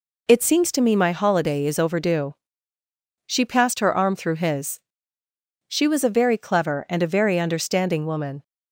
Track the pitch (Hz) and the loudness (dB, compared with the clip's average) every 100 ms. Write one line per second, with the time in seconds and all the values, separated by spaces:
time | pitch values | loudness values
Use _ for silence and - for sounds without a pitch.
0 | _ _ - 240 - 330 349 - 240 208 | _ _ 2 4 4 2 2 2 2 4
1 | 175 170 208 185 156 143 143 151 165 170 | 2 2 0 2 0 -2 -2 0 0 0
2 | 175 165 143 - _ _ _ _ _ _ | -2 -2 -4 -10 _ _ _ _ _ _
3 | _ _ - - 247 247 247 - 196 180 | _ _ -6 -2 0 2 0 0 0 0
4 | 190 190 170 160 170 143 143 - _ _ | -2 -2 -4 -2 -2 -4 -6 -12 _ _
5 | _ _ _ _ _ _ _ - 302 302 | _ _ _ _ _ _ _ -2 0 2
6 | 247 214 247 220 - 180 160 143 - 175 | 0 2 2 0 0 -2 0 -4 -4 -2
7 | 170 190 214 175 170 165 - 185 185 160 | 0 0 0 0 -2 -4 -2 -2 0 -2
8 | 156 156 143 139 _ _ _ | -4 -6 -6 -10 _ _ _